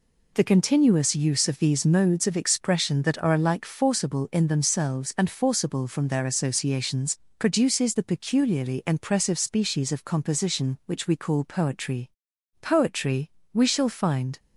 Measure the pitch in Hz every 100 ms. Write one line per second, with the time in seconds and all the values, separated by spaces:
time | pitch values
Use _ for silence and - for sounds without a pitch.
0 | _ _ _ - 185 190 - 294 285 170
1 | 143 147 151 139 - 147 156 143 156 175
2 | 190 175 202 175 - - - 170 - 143
3 | 151 156 165 160 165 175 - - 269 247
4 | 151 135 139 175 160 156 147 - 143 131
5 | 131 - 190 - 262 240 156 135 127 -
6 | 139 131 131 - 135 123 139 135 - 131
7 | 139 - - _ 214 196 254 - 247 -
8 | - 175 - 262 269 151 127 131 - 160
9 | - 202 - 170 - 220 208 - 135 147
10 | - 160 147 151 190 - 135 135 - 175
11 | - 160 - 147 143 - 151 127 - 127
12 | 127 _ _ _ _ _ - 330 262 -
13 | 143 131 147 - _ 214 247 - 254 -
14 | 180 135 127 139 _